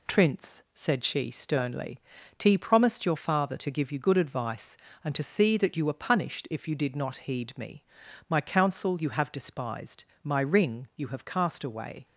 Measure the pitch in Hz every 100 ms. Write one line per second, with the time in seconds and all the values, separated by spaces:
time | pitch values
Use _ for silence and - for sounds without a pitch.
0 | - - 165 - - - _ - - 131
1 | - 143 120 - - 139 123 123 - -
2 | _ - - _ 202 196 - 226 233 -
3 | 180 156 - 151 143 135 - 135 135 143
4 | 190 185 151 135 117 113 - - - -
5 | 160 143 147 - 214 220 185 165 151 147
6 | - 233 131 - - 156 - 147 143 139
7 | 135 - - 127 117 - 113 147 _ -
8 | - - _ 156 - 190 190 185 190 180
9 | 156 110 139 135 - - 120 - - -
10 | - _ 147 139 139 196 156 113 131 -
11 | 127 135 - 185 175 - 135 110 117 -
12 | -